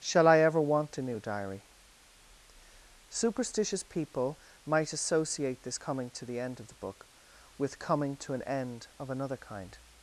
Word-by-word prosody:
Shall 165 -2 +7
I 160 -1 +11
ever 160 +1 +6
want 150 0 +2
a 140 - -3
new 120 -4 -4
diary? 100 -2 -6 1.4
Superstitious 215 -4 0
people 150 -4 -3 0.3
might 155 +1 +2
associate 155 -4 0
this 125 -2 -4
coming 135 -5 -4
to 130 - -10
the 120 0 -6
end 125 0 -6
of 115 - -17
the - - -20
book - - -11 0.5
with 140 0 -3
coming 145 -4 0
to 140 - -8
an 130 - -3
end 125 -3 -5
of 140 -1 -9
another 135 0 -4
kind. 100 -6 -13
140 Hz, 160 wpm, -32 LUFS, 125-155 Hz, 1.4 s, I